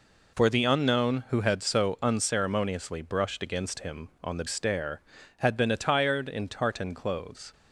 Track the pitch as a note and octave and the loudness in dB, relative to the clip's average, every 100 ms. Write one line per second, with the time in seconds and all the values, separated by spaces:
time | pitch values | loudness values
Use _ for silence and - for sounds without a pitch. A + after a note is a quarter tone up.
0 | _ _ _ - A#2 A#2+ B2 C#3+ C#3 A#2+ | _ _ _ 4 4 6 4 4 4 4
1 | A#2+ B2+ - A#2+ G#2+ G2+ - A2+ G2+ - | 2 0 0 0 2 0 2 2 2 2
2 | A#2 A2+ - A2 F#2+ G#2 G2+ F2+ - E2 | 0 0 0 0 2 0 0 -4 -6 -10
3 | D#2+ F#2+ G2 - F2 F2+ F#2 - F2 D2+ | -4 0 0 -2 -4 -4 -4 -6 -10 -10
4 | E2 _ D#2+ E2+ E2 - A2 F#2+ D2+ D2+ | -14 _ -6 -4 -6 -2 -2 -2 -4 -8
5 | _ - - _ B2+ A2+ A2+ A2 - C#3 | _ -20 -20 _ 0 2 0 2 2 2
6 | C#3 C#3 C3 G#2+ G2+ - A#2 - F#2 F2 | 2 0 -4 -6 -6 -2 -2 -2 -6 -4
7 | G#2 E2+ - - - _ _ | -4 -4 -6 -16 -18 _ _